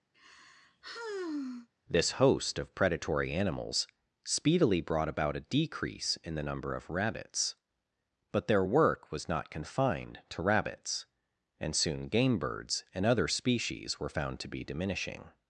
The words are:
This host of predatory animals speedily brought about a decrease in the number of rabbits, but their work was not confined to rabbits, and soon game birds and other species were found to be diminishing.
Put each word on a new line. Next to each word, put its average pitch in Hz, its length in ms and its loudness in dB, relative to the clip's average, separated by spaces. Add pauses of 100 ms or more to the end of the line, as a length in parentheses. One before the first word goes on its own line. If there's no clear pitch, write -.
(1900)
This - 220 4
host - 460 2
of 71 160 -6
predatory 78 580 0
animals 71 560 -2 (360)
speedily 139 580 4
brought 78 260 0
about 73 300 0
a 71 40 -6
decrease - 840 -2
in 82 120 -6
the 76 80 -2
number 69 320 -4
of - 140 -10
rabbits, - 680 -2 (760)
but 104 160 0
their 101 160 6
work 101 500 2
was 76 160 -6
not 80 240 -2
confined 76 680 -2 (100)
to - 120 -6
rabbits, - 640 0 (540)
and 78 160 -2
soon 69 320 0
game 117 320 4
birds 58 440 -4 (100)
and 95 120 0
other 107 220 4
species - 720 -2
were 71 100 -4
found 67 300 -4
to - 80 -8
be 65 160 -6
diminishing. 87 600 -4 (240)